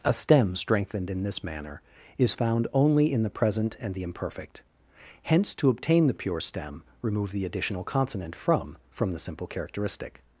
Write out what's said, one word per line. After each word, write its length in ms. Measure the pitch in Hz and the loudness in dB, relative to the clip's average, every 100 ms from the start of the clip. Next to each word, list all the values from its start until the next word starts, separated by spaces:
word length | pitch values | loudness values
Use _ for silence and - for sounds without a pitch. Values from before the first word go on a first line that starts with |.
A 100 | 135 | 4
stem 420 | 131 - 151 98 | 4 6 6 6
strengthened 560 | 90 - 107 98 104 90 | -2 0 0 0 -6 -4
in 100 | 92 | -4
this 220 | 101 - | -2 -2
manner 400 | 87 78 73 73 _ - - - | -4 -8 -10 -14 _ -20 -18 2
is 160 | 123 | 2
found 340 | - 113 117 117 | 4 0 0 0
only 380 | 135 147 147 151 | 2 4 4 2
in 100 | 123 | 2
the 80 | 107 | -2
Present 480 | - 110 110 110 - | 0 2 2 -2 -4
and 140 | 110 | -8
the 80 | 92 | -6
Imperfect. 640 | 87 87 87 - 80 - _ _ _ _ - - | -8 -6 -8 -8 -14 -18 _ _ _ _ -20 -18
Hence, 300 | - 160 202 | 2 2 2
to 140 | - 143 | 2 2
obtain 380 | 113 - 165 156 | 2 2 4 4
the 80 | |
pure 240 | - 98 82 | 0 -6 -2
stem, 440 | - - 76 73 - _ | -2 -2 -10 -12 -18 _
remove 280 | 113 104 101 | -4 -2 -2
the 140 | 101 | -4
additional 380 | 92 92 - 92 | -4 -4 -4 -4
consonant 520 | 90 135 135 101 85 | -2 -2 -2 -4 -6
from 420 | - - 156 73 78 _ | -6 0 0 -2 -16 _
from 220 | - 101 | -4 -2
the 80 | 85 | -2
simple 260 | - 78 | -4 -6
characteristic. 800 | 90 92 80 - 104 - 65 - _ _ | -8 -8 -8 -6 -4 -4 -8 -16 _ _